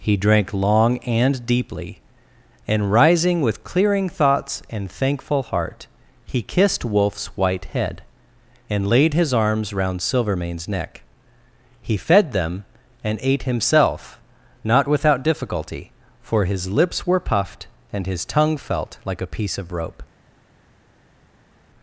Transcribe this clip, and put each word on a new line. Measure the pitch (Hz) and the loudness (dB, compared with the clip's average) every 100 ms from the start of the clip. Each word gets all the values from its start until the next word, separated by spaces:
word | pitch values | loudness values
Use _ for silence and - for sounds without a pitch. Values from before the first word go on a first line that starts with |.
He | - 101 | 0 2
drank | 101 107 98 | 4 2 2
long | 98 98 107 117 123 | 0 2 4 4 0
and | - 113 127 131 | -2 0 2 0
deeply, | 117 123 120 82 87 90 _ _ _ _ _ _ - | 0 -2 -2 -8 -10 -14 _ _ _ _ _ _ -2
and | 107 101 | 0 2
rising | 107 147 175 175 175 | 4 4 4 0 0
with | 131 - | 0 -2
clearing | - 180 208 202 190 | -4 0 0 0 -4
thoughts | - 143 139 - - - | 0 2 2 -4 -12 -8
and | 107 98 | -6 -6
thankful | - 135 143 - 143 | -2 -2 -2 -2 -4
heart, | - 92 82 - - _ _ _ | -2 -4 -4 -8 -20 _ _ _
he | - 127 | -6 -4
kissed | - - 196 - | -2 2 2 0
Wolf's | 117 104 101 - - - | 0 2 2 -2 -12 -2
white | 92 95 - | 0 0 -4
head, | 131 98 85 - _ _ _ _ _ _ | -4 -4 -6 -16 _ _ _ _ _ _
and | 104 98 | 0 4
laid | 120 156 | 4 4
his | 147 156 | 2 2
arms | 123 107 107 104 | 2 2 0 -2
round | 98 95 92 | -2 -2 -2
Silvermane's | - 127 107 90 85 82 95 | -2 0 0 -2 -2 -6 -4
neck. | 98 80 - - _ _ _ _ _ _ _ | -4 -6 -12 -20 _ _ _ _ _ _ _
He | - 104 | -4 -4
fed | - 180 165 | 4 4 4
them, | 107 82 92 - _ _ _ | -2 -2 -4 -10 _ _ _
and | 107 107 | -6 -2
ate | 131 135 | -2 0
himself, | - 123 - 151 107 76 - - _ _ _ _ | 0 -2 2 4 4 0 -14 -20 _ _ _ _
not | 107 123 139 | 2 2 4
without | 147 156 135 | 2 2 2
difficulty, | 139 156 113 82 80 73 - _ _ _ | 0 -2 -4 -6 -6 -10 -12 _ _ _
for | - 110 | -2 0
his | 92 98 92 | 2 -2 -2
lips | 107 175 - | 0 0 0
were | - 180 | -2 0
puffed | - 107 98 - - _ _ | 2 0 -2 -10 -20 _ _
and | 101 95 | -6 -4
his | 90 | -4
tongue | - 151 151 151 | -2 0 2 0
felt | - 82 78 - | -2 -4 -4 -8
like | 98 92 | -8 -6
a | 92 | -6
piece | - 104 - | -4 -4 -6
of | 87 | -6
rope. | 87 82 - - _ _ _ _ _ _ _ _ _ _ _ _ _ _ _ _ _ | -6 -6 -8 -18 _ _ _ _ _ _ _ _ _ _ _ _ _ _ _ _ _